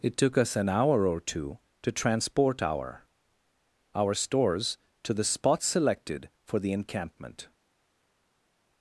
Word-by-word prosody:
It 120 - -2
took 135 -1 +3
us 120 -3 +3
an 100 -2 +1
hour 110 +2 +4
or 85 -3 +1
two 70 -4 -6 0.2
to - - 0
transport 125 +3 +1
our 65 -1 -4 0.9
our 100 0 +1
stores 120 -3 +1 0.2
to 115 - -1
the 110 0 -1
spot - - +2
selected - - 0
for 110 - -2
the 100 0 -2
encampment. 100 +1 -7
110 Hz, 130 wpm, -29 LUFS, 100-125 Hz, 0.9 s, hour